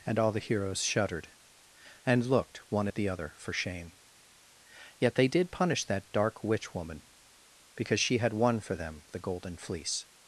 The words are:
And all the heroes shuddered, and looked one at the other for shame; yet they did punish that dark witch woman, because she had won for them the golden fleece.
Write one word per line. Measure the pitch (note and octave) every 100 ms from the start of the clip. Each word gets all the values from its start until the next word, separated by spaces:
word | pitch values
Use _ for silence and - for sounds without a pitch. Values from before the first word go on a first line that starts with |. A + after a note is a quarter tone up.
And | - A2
all | A2
the | G#2+
heroes | - A2 G2 F#2
shuddered, | - - G2 E2+ - - - - - - - -
and | - B2
looked | A#2+ B2+ - - -
one | G#2
at | G2+ -
the | G2+
other | F2+ D#2 -
for | -
shame; | F2 G2+ F2+ E2+ - - - - - - - - - - -
yet | B2
they | - C3
did | E3+ F3+
punish | - F3+ C#3
that | - G2 -
dark | G#2+ A2 -
witch | G#2 A2 -
woman, | F#2 E2 D2+ - - - - - - - -
because | A2+ G#2+
she | - B2
had | A#2
won | G#2+ A#2+ A2+
for | -
them | F2 D#2+ D#2 -
the | F#2
golden | F#2+ F2+ F#2 E2+
fleece. | - F2+ D#2+ - - -